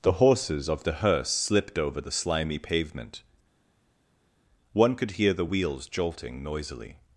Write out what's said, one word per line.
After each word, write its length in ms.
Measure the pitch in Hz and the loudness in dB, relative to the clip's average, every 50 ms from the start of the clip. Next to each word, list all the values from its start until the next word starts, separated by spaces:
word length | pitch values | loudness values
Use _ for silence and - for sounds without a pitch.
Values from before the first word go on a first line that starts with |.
| - | 4
The 100 | 95 87 | 2 4
horses 540 | - 127 135 131 - - - 80 73 69 | 6 6 6 6 4 2 -4 -4 -4 -2
of 160 | 78 78 78 - | -2 -4 -2 -2
the 100 | - 76 | -4 -4
hearse 360 | - 104 104 87 71 - - | 2 2 2 2 2 0 -4
slipped 480 | - - - - 104 104 - - - | -4 -4 -2 2 2 2 2 0 -4
over 240 | 85 76 73 71 76 | -2 -2 -2 -4 -6
the 100 | 65 67 | -8 -6
slimy 460 | - - - 87 82 80 80 78 76 | -6 -4 -2 -2 0 0 0 -2 -4
pavement; 640 | 76 - - 87 82 80 78 - 65 57 53 - - _ _ _ _ _ _ _ _ _ _ _ _ _ _ _ _ _ _ _ _ _ _ _ _ _ _ _ _ _ _ _ | -6 -4 -2 -2 -2 -2 -2 -8 -14 -14 -14 -16 -20 _ _ _ _ _ _ _ _ _ _ _ _ _ _ _ _ _ _ _ _ _ _ _ _ _ _ _ _ _ _ _
one 220 | 104 113 123 127 | 4 4 4 4
could 160 | 123 123 104 | 0 -4 -4
hear 200 | 90 - 104 101 | 0 2 4 4
the 140 | 92 90 87 | 4 2 -2
wheels 420 | 82 98 95 90 78 69 65 - | -2 0 -2 0 -2 -4 -6 -10
jolting 560 | - - 92 87 85 82 - - 60 62 65 | -8 -4 -2 -2 -2 -4 -8 -12 -10 -10 -8
noisily. 540 | 67 76 76 78 73 - 69 60 57 55 58 - _ _ _ | -8 -6 -6 -6 -6 -8 -10 -12 -14 -16 -18 -20 _ _ _